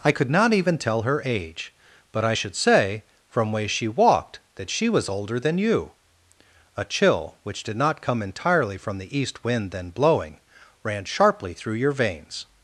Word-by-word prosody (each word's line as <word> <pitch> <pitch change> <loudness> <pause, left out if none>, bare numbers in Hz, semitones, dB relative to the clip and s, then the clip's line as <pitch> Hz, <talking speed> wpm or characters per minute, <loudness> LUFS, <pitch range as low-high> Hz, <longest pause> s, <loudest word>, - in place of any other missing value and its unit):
I 150 - +6
could 135 - +1
not 215 +8 +5
even 180 -4 +2
tell 115 -2 -1
her 140 +5 -1
age, 95 - -5 0.4
but 110 - -3
I 115 0 +2
should 105 -2 -3
say, 110 - +4 0.2
from 115 -3 -1
way 105 -1 -2
she 115 +3 -1
walked 110 - +3 0.2
that 95 -1 -11
she 225 - +1
was 215 - +1
older 100 +5 -4
than 155 +5 0
you." 220 +3 0 0.8
A - - -2
chill, - - +1
which - - -8
did 110 -1 -7
not 150 +4 +1
come 115 - -2
entirely 105 - 0
from 100 +1 -8
the 95 +9 -8
east 135 -4 -4
wind 115 -5 -2
then 90 -2 -9
blowing, - - +1 0.4
ran 105 -3 -5
sharply 195 - +2
through 110 +7 -6
your 135 +6 +1
veins. 110 - -3
115 Hz, 185 wpm, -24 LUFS, 100-150 Hz, 0.8 s, I